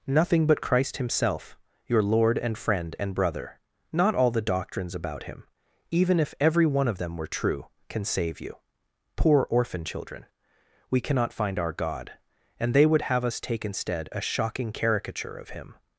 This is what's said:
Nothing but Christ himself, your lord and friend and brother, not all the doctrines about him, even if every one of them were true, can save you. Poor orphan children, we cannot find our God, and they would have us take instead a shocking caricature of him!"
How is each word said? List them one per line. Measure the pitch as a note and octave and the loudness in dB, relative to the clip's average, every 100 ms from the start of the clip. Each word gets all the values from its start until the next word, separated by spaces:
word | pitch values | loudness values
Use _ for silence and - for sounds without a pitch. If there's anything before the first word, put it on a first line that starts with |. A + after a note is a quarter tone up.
| - | 2
Nothing | C#3+ E3+ E3 D#3 | 0 4 2 4
but | D3+ | 2
Christ | - B2+ C#3 - | 4 2 2 -4
himself, | B2 - A2 D#2+ - - _ _ | -4 0 0 -2 -8 -20 _ _
your | _ A#2 | _ 2
lord | G2+ A2+ A2+ A#2 | 4 4 4 2
and | A#2+ A2 | -2 -2
friend | - F#2+ E2+ - | 0 0 -2 -4
and | G2 | -2
brother, | F#2+ F2+ D2+ C2 - _ _ _ | 0 0 0 -10 -14 _ _ _
not | D#3+ G3 | 0 2
all | - B2 | 4 2
the | A#2 | 2
doctrines | G#2 F#2 F2+ - F2+ | 0 -2 -2 -6 -6
about | F2+ E2+ D2 | -4 -6 -6
him, | - - - _ _ _ _ | -10 -12 -18 _ _ _ _
even | E3 F3+ F3 | 2 4 2
if | D3+ - | 0 2
every | D#3 E3 | 2 4
one | D#3+ C#3 C3 | 2 2 0
of | F#2 | -2
them | F2 E2+ | -4 -4
were | D#2+ | -6
true, | - G2+ D2 - _ _ | -2 -2 -2 -6 _ _
can | A2 G2 | -6 -4
save | - E2+ D2+ | -2 -2 -4
you. | C2+ - _ _ _ _ _ - | -12 -12 _ _ _ _ _ 2
Poor | D#3+ C#3+ - | 6 6 4
orphan | A#2+ A#2+ F2+ | 0 0 -4
children, | D#2+ D#2+ - - - _ _ _ _ _ _ | -6 -8 -10 -14 -16 _ _ _ _ _ _
we | B2+ | -2
cannot | - C3+ A#2+ | 0 0 0
find | - G#2 F#2 | -2 -2 0
our | E2+ | -2
God, | D#2 D#2+ C#2+ - - _ _ _ _ | -2 -4 -4 -10 -18 _ _ _ _
and | A#2+ | 0
they | B2+ D#3 | 4 4
would | D#3 | 4
have | - B2+ A#2+ | 0 -2 -2
us | - | -6
take | - A#2 G#2 | -6 -4 -4
instead | G2 - E2+ E2 | -6 -4 -4 -4
a | G2+ | -6
shocking | - - A2+ - A#2 | -4 -2 -4 -4 -6
caricature | - A2+ G#2 - - - G1+ | -2 0 0 -2 -10 -10 -12
of | - | -10
him!" | E2+ G#1 - _ | -12 -12 -20 _